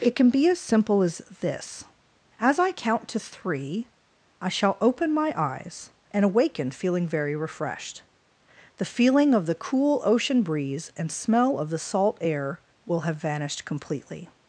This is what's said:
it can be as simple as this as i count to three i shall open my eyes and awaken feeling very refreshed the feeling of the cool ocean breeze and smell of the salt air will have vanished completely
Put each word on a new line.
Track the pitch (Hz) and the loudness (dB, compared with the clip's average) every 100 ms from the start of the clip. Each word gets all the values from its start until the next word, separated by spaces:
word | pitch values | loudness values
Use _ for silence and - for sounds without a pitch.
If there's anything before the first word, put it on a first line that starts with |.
it | 240 | 2
can | 240 247 | 6 4
be | 269 330 | 6 4
as | 359 | 2
simple | - 220 220 202 | 2 2 4 2
as | 175 - - - | 2 -2 -16 -6
this | 170 135 - - - _ _ _ _ _ | -6 -6 -12 -16 -20 _ _ _ _ _
as | 240 294 | 2 2
i | 370 | 0
count | 359 233 220 - | 0 -2 -2 -2
to | 220 | -8
three | - - 185 143 139 190 240 _ _ _ _ _ | -8 -10 -6 -4 -4 -6 -8 _ _ _ _ _
i | 185 | -6
shall | - 196 - | 0 0 2
open | 233 254 330 | 2 2 -2
my | 302 311 - | 0 0 -2
eyes | 147 131 180 - - _ _ | -4 -4 -12 -16 -20 _ _
and | 202 | 0
awaken | 202 202 311 - 131 | 2 4 2 -2 -6
feeling | - 185 180 175 | -4 -2 0 0
very | 156 147 151 | -2 -2 -4
refreshed | 156 - 147 - - - _ _ _ _ _ - - - | -6 -6 -6 -6 -12 -16 _ _ _ _ _ -20 -20 -10
the | 190 | -8
feeling | - 247 269 294 | 2 4 6 6
of | 233 | 4
the | 160 | 2
cool | 165 - 262 285 294 | -4 -2 0 2 2
ocean | - 226 - 254 | 2 2 2 0
breeze | 175 151 139 139 - - | 2 -2 -2 -6 -8 -8
and | 160 | -6
smell | - - 226 254 185 | -4 0 2 2 0
of | 151 | -4
the | 160 | -6
salt | - 196 202 - | -2 0 0 0
air | 170 147 139 175 _ _ - | -2 -2 -4 -8 _ _ -4
will | 170 | -2
have | 160 151 | -2 -4
vanished | 156 147 143 - - | -4 -4 -6 -8 -8
completely | 147 - 143 - 156 175 _ | -8 -6 -8 -8 -16 -16 _